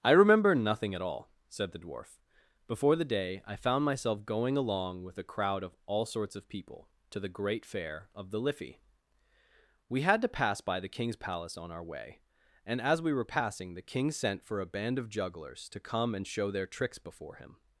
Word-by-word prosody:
I - - +8
remember 205 -1 +10
nothing 105 -3 +1
at 90 - -5
all," 90 - -5 0.2
said - - -4
the - - -10
dwarf," - - -12 0.5
before 140 +7 +5
the 170 0 0
day 95 -7 -2
I 105 - -7
found 130 +6 +2
myself 120 -7 0
going 120 +5 +1
along 95 -8 -1
with 90 0 -12
a - - -5
crowd 100 -2 -1
of 90 -1 -9
all 105 +2 0
sorts 110 -3 -4
of 100 - -12
people 100 -4 -12 0.2
to - - -5
the 100 -1 -5
great 100 +4 -3
fair 80 +5 -7
of 100 -2 -12
the 110 - -2
Liffey. 145 +4 -3 1.1
We 130 +2 +1
had 195 +8 +7
to 245 - 0
pass 100 - +2
by 90 - -2
the 95 +1 -8
king's 115 -1 -3
palace 85 -3 -6
on 85 0 -11
our 85 0 -10
way, 85 - -11 0.5
and 120 +4 -2
as 155 +6 +4
we 160 -2 +1
were 125 -4 0
passing 95 -5 -2
the 90 - -12
king 135 +3 0
sent 145 -11 -1
for 105 - -4
a 95 -3 -6
band 110 +7 -2
of 125 -4 -3
jugglers 90 -6 -6
to - - -11
come 115 -1 -1
and 95 0 -5
show 100 - -1
their 95 -1 -2
tricks - - -4
before - - -15
him. - - -20
105 Hz, 210 wpm, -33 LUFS, 95-125 Hz, 1.1 s, remember